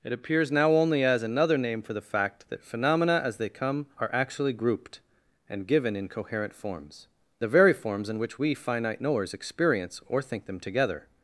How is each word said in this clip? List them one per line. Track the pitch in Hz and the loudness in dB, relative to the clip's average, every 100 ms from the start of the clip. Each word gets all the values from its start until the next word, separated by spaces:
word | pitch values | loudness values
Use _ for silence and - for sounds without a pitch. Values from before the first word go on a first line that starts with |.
It | 123 | -6
appears | 120 - 160 147 | -8 0 0 2
now | 147 156 | 4 6
only | 160 165 147 | 6 4 4
as | 131 123 | 4 2
another | 110 123 160 147 | 0 0 2 2
name | 120 113 | 0 -4
for | - | -4
the | 104 | -8
fact | - 104 101 - - | -2 -2 -2 -4 -12
that | - | -12
phenomena | - 117 135 160 170 170 | -8 -2 2 2 2 2
as | 135 104 | 0 -4
they | 110 | -6
come | - 135 143 143 - | -4 -4 -4 -8 -6
are | 113 | -4
actually | 120 131 - 139 | -2 -2 -2 -4
grouped | 117 117 110 - - _ _ _ _ _ | 0 -2 -2 -6 -20 _ _ _ _ _
and | 98 95 | -10 0
given | 151 120 | 2 2
in | 101 98 | -4 -6
coherent | - 101 110 107 | -8 -6 -6 -6
forms, | - 107 87 76 - - _ _ _ | -8 -8 -8 -12 -20 -20 _ _ _
the | 110 | 4
very | 151 196 | 6 6
forms | - 110 101 104 | 4 -2 -4 -4
in | 110 | -4
which | 113 - | -6 -2
we | 151 | -2
finite | 139 - 117 113 107 | -2 -2 -2 -2 -4
knowers | 139 127 95 | -2 -2 -2
experience | 101 - - 165 110 90 - - | -8 -12 0 2 2 -2 -10 -4
or | 127 | -4
think | 135 110 - | -2 -8 -8
them | 92 | -10
together. | 104 110 123 80 - _ | -4 0 0 -2 -12 _